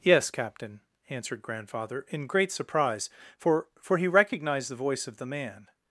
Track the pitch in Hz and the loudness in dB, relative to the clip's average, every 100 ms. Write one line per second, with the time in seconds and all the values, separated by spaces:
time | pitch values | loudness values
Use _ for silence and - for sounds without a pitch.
0 | 180 165 - - 113 - 113 104 _ _ | 6 6 4 -6 -8 -8 -14 -14 _ _
1 | _ 131 - 120 - 110 104 117 110 123 | _ -10 -8 -10 -8 -10 -8 -8 -6 -8
2 | - 156 135 190 190 - 143 156 135 107 | -8 -8 -2 0 0 -4 -2 2 2 0
3 | - - - _ 170 160 - _ - 180 | -8 -12 -20 _ 2 2 0 _ 0 2
4 | 180 185 208 190 151 139 131 123 139 131 | 6 4 4 0 -2 -2 -4 -4 -2 -2
5 | - 110 127 143 123 101 101 _ _ | -6 -10 -10 -8 -10 -12 -20 _ _